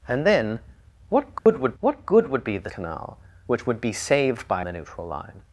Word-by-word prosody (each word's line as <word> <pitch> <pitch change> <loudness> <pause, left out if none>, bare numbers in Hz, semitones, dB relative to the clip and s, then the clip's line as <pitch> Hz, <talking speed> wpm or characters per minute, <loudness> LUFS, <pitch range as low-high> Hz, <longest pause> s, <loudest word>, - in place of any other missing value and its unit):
And 125 +4 -1
then, 115 - +4 0.5
what 270 +6 +1
good 225 0 +5
would - - -1
what 280 +5 0
good 225 +4 +5
would 135 -3 -2
be 105 -3 -3
the 85 - -10
Canal, - - -10 0.3
which 120 0 -1
would 120 -2 -1
be 115 -2 -2
saved 135 +2 +1
by 90 - -1
the 90 - -7
neutral 85 -4 -12
line? - - -11
125 Hz, 205 wpm, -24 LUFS, -, 0.5 s, good